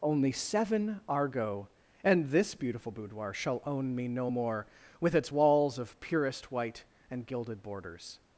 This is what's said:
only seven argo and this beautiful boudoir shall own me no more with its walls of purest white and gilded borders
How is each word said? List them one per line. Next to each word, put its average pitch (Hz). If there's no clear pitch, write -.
only 147
seven 214
argo 120
and 175
this 170
beautiful 120
boudoir 104
shall 127
own 135
me 123
no 123
more 117
with 170
its 143
walls 147
of 120
purest 139
white 117
and 123
gilded 113
borders 95